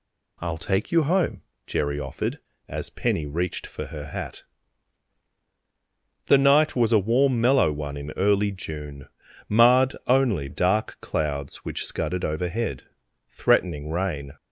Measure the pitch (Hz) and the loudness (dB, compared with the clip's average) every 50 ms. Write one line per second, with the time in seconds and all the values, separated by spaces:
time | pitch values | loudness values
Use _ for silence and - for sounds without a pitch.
0 | _ _ _ _ _ _ _ _ 87 85 82 78 - - 98 95 - - 170 165 | _ _ _ _ _ _ _ _ -6 -4 -4 -4 -2 0 0 0 0 0 0 0
1 | 143 143 180 196 156 - - - _ _ _ _ _ - - 80 73 73 73 73 | 2 2 0 0 0 -2 -4 -10 _ _ _ _ _ -4 -2 0 0 0 -2 -4
2 | 69 67 - - 107 117 123 - _ _ _ _ _ - 73 78 76 - _ - | -4 -6 -6 -4 -4 -4 -4 -6 _ _ _ _ _ -6 -6 -6 -6 -6 _ -2
3 | - 120 107 85 76 73 71 85 90 90 - - - - - - 76 69 82 76 | -2 0 0 0 -2 -2 -2 -2 -2 -2 -4 -8 -10 -10 -8 -8 -8 -6 -6 -8
4 | 71 71 78 101 82 67 - - - _ _ _ _ _ _ _ _ _ _ _ | -8 -6 -6 -6 -6 -6 -10 -16 -20 _ _ _ _ _ _ _ _ _ _ _
5 | _ _ _ _ _ _ _ _ _ _ _ _ _ _ _ _ _ _ _ _ | _ _ _ _ _ _ _ _ _ _ _ _ _ _ _ _ _ _ _ _
6 | _ _ _ _ _ - 139 135 135 139 139 151 156 - - 127 117 107 113 104 | _ _ _ _ _ 2 4 4 6 6 6 4 4 2 2 0 2 4 4 2
7 | 95 107 117 131 139 139 127 117 113 123 139 131 92 78 76 73 73 71 71 71 | 2 2 2 2 4 2 2 2 2 2 4 4 2 2 0 -2 -4 -4 -4 -6
8 | 71 71 - - 95 104 104 98 107 101 95 92 - - 78 76 73 73 71 71 | -6 -6 -2 0 2 4 4 4 2 -2 -2 -6 -8 -8 -6 -6 -6 -8 -10 -12
9 | 65 - _ _ _ - - - - _ 101 113 117 123 127 131 131 131 - - | -14 -16 _ _ _ -20 -20 -20 -6 _ 2 4 6 6 6 4 2 0 -2 -8
10 | _ - 127 135 135 127 98 76 71 69 69 - 90 90 101 110 - - - _ | _ 2 2 2 4 2 0 -2 -2 -6 -2 0 2 2 2 2 -2 -6 -14 _
11 | - - - 85 78 73 71 71 71 69 - - _ 73 73 - - - - - | -10 -4 -2 0 0 0 -2 -4 -6 -8 -12 -8 _ -6 -4 -4 -6 -4 -2 -2
12 | 82 76 90 90 82 78 78 78 90 85 85 113 117 85 67 64 _ _ _ _ | -2 0 0 -2 0 -2 -2 -2 -2 -2 -2 -2 -2 -2 -4 -6 _ _ _ _
13 | _ _ _ _ _ _ _ - - 120 120 - - 90 80 73 73 76 80 87 | _ _ _ _ _ _ _ -4 4 4 4 4 4 -2 -6 -6 -4 -4 -2 -2
14 | 95 92 76 71 71 69 67 _ _ _ | -2 -2 -4 -6 -8 -12 -14 _ _ _